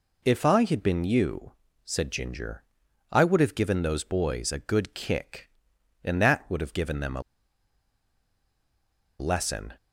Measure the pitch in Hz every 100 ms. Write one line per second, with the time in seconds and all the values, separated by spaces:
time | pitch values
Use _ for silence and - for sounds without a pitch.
0 | _ _ 127 120 147 208 233 120 98 87
1 | 87 120 82 50 - _ _ _ - -
2 | 73 - 62 60 57 55 _ _ _ _
3 | _ 127 170 185 147 - 98 92 82 78
4 | - 92 80 62 - 71 - 107 92 -
5 | - 82 - - - _ _ _ _ _
6 | - 90 113 147 - 85 76 - 78 73
7 | 69 65 - _ _ _ _ _ _ _
8 | _ _ _ _ _ _ _ _ _ _
9 | _ - 73 90 - 53 52 - _